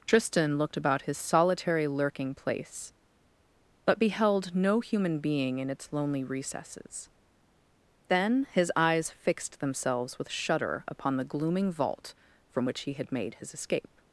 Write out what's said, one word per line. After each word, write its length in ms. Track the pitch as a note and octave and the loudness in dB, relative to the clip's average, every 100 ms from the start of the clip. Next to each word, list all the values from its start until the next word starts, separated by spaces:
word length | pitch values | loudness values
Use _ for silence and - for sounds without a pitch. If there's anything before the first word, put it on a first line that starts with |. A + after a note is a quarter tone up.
Tristan 520 | - A3+ - F3 D3+ D3 | 6 4 4 2 2 2
looked 200 | D3+ - | 0 0
about 260 | D3 C3+ | 2 2
his 140 | - C#3+ | 0 -6
solitary 720 | - E3 F3 F3+ - D#3+ D3+ | 2 4 6 2 0 0 0
lurking 480 | C#3 C#3+ - C3+ | 0 -2 -2 -6
place, 580 | C3+ - A#2 - - - _ _ _ _ _ _ _ _ _ | -4 -4 -4 -6 -14 -16 _ _ _ _ _ _ _ _ _
but 140 | - - | 0 2
beheld 560 | A3 F#3 G#3+ G3+ F#3+ | 2 4 4 4 0
no 240 | F3+ G3 A3 | 0 2 2
human 400 | - G#3+ F#3 D#3 | 0 0 0 0
being 400 | D3+ D3 C3 C3 | 0 0 0 -2
in 100 | C3+ | -4
its 240 | C3+ - | -6 -6
lonely 300 | D3 D3 C#3 | -4 -2 -2
recesses. 840 | B2+ C3+ C3+ - - - - - - _ _ _ _ _ _ _ _ _ _ | -4 -6 -6 -10 -12 -18 -14 -16 -16 _ _ _ _ _ _ _ _ _ _
Then 380 | F3+ G3+ B3+ C4+ | 2 4 2 2
his 200 | F#3+ E3+ | 0 2
eyes 340 | - E3 E3 D#3+ | 4 4 2 -2
fixed 500 | - - E3 - - | -2 -2 -2 -6 -6
themselves 600 | C#3 C3 C3 B2 B2 - | -4 -2 -2 0 -2 -6
with 100 | - | -8
shudder 540 | - - D#3 G2+ D2 - | -6 -2 0 0 -4 -6
upon 280 | - C#3 | -4 -2
the 80 | C3 | -2
glooming 480 | C3 D3 D#3+ F3+ G3 | -2 -2 0 0 -2
vault 420 | D#3 A#2 - - - _ _ _ | 0 -2 -2 -12 -20 _ _ _
from 160 | - | -2
which 180 | B2+ - | -2 -4
he 120 | - | -8
had 200 | C#3 B2+ | -8 -6
made 220 | C3 G#2 | -4 -6
his 180 | - - | -8 -16
escape. 480 | - - D#3 - _ _ | -14 -4 -4 -4 _ _